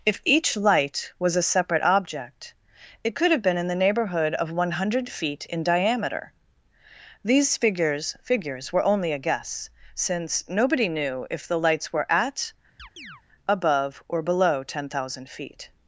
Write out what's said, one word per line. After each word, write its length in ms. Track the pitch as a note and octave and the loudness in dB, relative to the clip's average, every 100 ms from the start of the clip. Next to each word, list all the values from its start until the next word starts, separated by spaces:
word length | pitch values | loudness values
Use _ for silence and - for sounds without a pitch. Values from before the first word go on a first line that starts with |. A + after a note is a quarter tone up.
If 160 | - G3+ | 0 -2
each 320 | - D#4 - G#3+ | 2 2 2 2
light 540 | G#3 E3+ C#3 - - _ | 4 4 2 -6 -12 _
was 160 | F3+ | 0
a 80 | E3+ | 2
separate 400 | E3+ F#3+ F3+ E3 | 2 0 2 0
object 720 | F3 G3 F#3 D3 B2 _ - _ _ _ - - | 4 2 0 -10 -12 _ -20 _ _ _ -20 -8
it 120 | A3+ | -8
could 140 | G#3+ F4 | 0 2
have 140 | D#4 | 4
been 160 | G3 F3 | 2 0
in 80 | F3 | -2
the 100 | F3+ | 2
neighborhood 560 | F#3+ G#3+ G#3+ F3 D#3 | 2 2 -2 0 0
of 180 | D#3 D#3+ | 0 -2
one 200 | E3 F3 | -2 -2
hundred 360 | E3 G3+ A#3+ B3 | -2 -2 -2 -4
feet 380 | - D#3 C#3+ - | -6 -6 -6 -8
in 120 | E3 | -2
diameter. 680 | E3 F3 G3+ A#3+ D#3+ - - _ _ _ _ _ - - - - | 0 2 2 0 -2 -6 -10 _ _ _ _ _ -20 -20 -20 -10
These 360 | G3+ C4+ C#4 - | 2 2 2 0
figures 580 | A3 F3+ D#3 D3 D#3 - | 0 2 0 0 -6 -10
figures 480 | - B3+ D3+ B2+ C#3 | -2 -2 -2 -8 -2
were 120 | F3+ | 0
only 280 | G3+ G3+ E3+ | 2 2 0
a 80 | C#3+ | -2
guess 500 | D#3+ B2+ - - - _ - | -2 -2 -4 -12 -12 _ -14
since 520 | - - F3 E3 - - | -8 -4 -2 -2 -4 -2
nobody 400 | F#3 B3+ C#4 G3 | 0 2 2 0
knew 400 | D#3 C#3+ C3 A#2 | 0 -2 -4 -6
if 200 | D#3+ - | -8 -2
the 100 | E3+ | 0
lights 320 | D#3+ D#3 - | 2 2 -2
were 180 | D#3+ - | -4 2
at, 440 | E3+ B3 - - _ _ _ - - - - _ _ - | 2 0 -4 -10 _ _ _ -20 -18 -20 -20 _ _ -2
above, 560 | G3+ E3+ C#3 C#3 - - | 2 4 2 0 -6 -4
or 120 | E3+ | -2
below 440 | D#3 F3+ F3+ C#3 | 0 4 4 2
ten 240 | C3+ D3+ C#3+ | -2 -6 -4
thousand 420 | C#3+ C3 C3 C3 | -4 -4 -8 -12
feet. 380 | - C#3+ - - _ | -12 -12 -12 -20 _